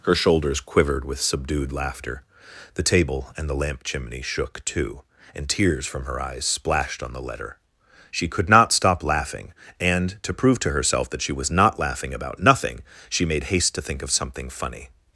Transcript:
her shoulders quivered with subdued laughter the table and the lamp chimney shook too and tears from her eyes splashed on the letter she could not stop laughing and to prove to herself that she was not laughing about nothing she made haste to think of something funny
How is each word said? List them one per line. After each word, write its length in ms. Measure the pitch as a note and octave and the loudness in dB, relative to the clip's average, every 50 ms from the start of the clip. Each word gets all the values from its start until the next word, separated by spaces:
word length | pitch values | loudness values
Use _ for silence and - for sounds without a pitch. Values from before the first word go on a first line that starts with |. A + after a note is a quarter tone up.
her 140 | - - F2 | 4 4 4
shoulders 460 | - - F#2+ E2 D#2+ D2 C#2+ C2+ - | 4 6 4 4 4 4 0 -2 -2
quivered 440 | - - - - D2+ C#2+ C#2 C2+ B1+ | -6 2 4 4 4 4 0 -2 -4
with 160 | C2 C2+ - | -6 -4 -2
subdued 500 | - - - C#2+ C2 C2 D2+ C#2+ C2+ C2+ | -2 -2 -2 -4 -4 -4 -2 -2 -2 -4
laughter 520 | C#2 C#2 C2+ C#2 C#2 - - B1 B1+ - _ _ _ _ - - - - - - _ | -4 -6 -6 -6 -6 -8 -10 -12 -12 -12 _ _ _ _ -20 -20 -20 -20 -20 -10 _
the 100 | - E2+ | 0 2
table 480 | - G2+ F2+ E2 C#2 C#2 C2+ C2+ - - | 4 6 6 4 4 0 -6 -6 -8 -8
and 120 | - D#2 D2 | -6 -4 -4
the 60 | C#2 | -2
lamp 280 | C#2 D2 D2 C#2 - _ | -2 -2 -4 -4 -6 _
chimney 380 | - - C#2 B1+ A1+ A#1 B1+ | -6 -6 -6 -8 -8 -10 -10
shook 420 | C2+ - - - - - _ - - | -8 -6 -4 -4 -4 -6 _ -8 -8
too 360 | - - E2 C2+ G#1+ - - _ _ _ _ - - _ | -4 -2 -2 -4 -4 -6 -14 _ _ _ _ -20 -16 _
and 120 | - D2 | -8 -4
tears 380 | D2 - - G#2 F2+ D2+ C2 C2+ | -2 0 2 2 2 2 0 -4
from 200 | - - C2+ B1+ | -8 -8 -8 -8
her 140 | C2+ B1+ B1+ | -6 -6 -6
eyes 260 | C2+ C2 B1+ A#1+ - | -6 -6 -6 -4 -4
splashed 580 | - - - _ D#2+ D#2 D2 C2 - - - B1+ | -4 -4 -2 _ 0 0 0 0 -2 -6 -10 -10
on 100 | B1 B1 | -10 -10
the 80 | B1+ | -10
letter 360 | B1 B1 A1+ - A1 G#1+ - _ _ _ _ _ _ _ _ - - _ | -10 -10 -10 -10 -12 -14 -14 _ _ _ _ _ _ _ _ -20 -20 _
she 180 | - - F2 | -6 -4 -4
could 220 | E2+ - - F#2+ F#2 | -2 0 -2 4 8
not 240 | A2 A2+ A2+ - - | 8 8 8 8 4
stop 300 | - - F#2+ F2+ E2 - | 4 4 4 2 2 0
laughing 500 | C#2+ D2+ D2+ C#2 - - G1+ G1+ - - _ - - - _ | 0 0 0 -2 -4 -10 -12 -12 -16 -20 _ -20 -20 -8 _
and 420 | F2 F2+ F2+ F2+ F2+ F2+ F#2+ - - | 0 2 2 2 0 -2 -4 -6 -8
to 100 | - F2 | -8 -2
prove 260 | - - C3 B2+ - | 4 4 4 4 4
to 120 | - D2+ | 0 0
herself 380 | C#2+ C#2+ B1+ - - B1 B1+ - | 0 0 0 2 0 0 -2 -4
that 100 | - D2 | -4 -6
she 100 | - - | -4 -4
was 200 | C#2 C2+ C2+ - | -4 -4 -2 0
not 280 | E2 F2+ G2 - - - | 4 6 6 6 6 2
laughing 340 | D#2+ C#2 B1+ - - C2+ B1+ | -4 -4 -4 -6 -8 -8 -8
about 260 | A#1+ C#2+ C2 - - | -8 -8 -10 -6 2
nothing 420 | F2+ B2+ C3+ - - A#1+ A#1+ - - - - - - - | 4 4 4 4 0 -6 -6 -8 -16 -18 -20 -20 -12 -6
she 160 | - - F2+ | -2 -2 0
made 200 | D#2+ D#2 D2 - | 0 0 -2 0
haste 300 | - G2 F2 - - - | 0 0 2 2 0 -2
to 60 | - | -4
think 200 | - - C#2+ C2+ | -6 -6 -8 -8
of 100 | C#2 C#2 | -2 -2
something 380 | - - - B1+ - C#2 C2 C2 | -2 -2 -2 -4 -8 -10 -12 -10
funny 400 | - - - A#1+ A#1 A1 - - _ _ _ _ _ | -8 -8 -8 -8 -8 -12 -18 -20 _ _ _ _ _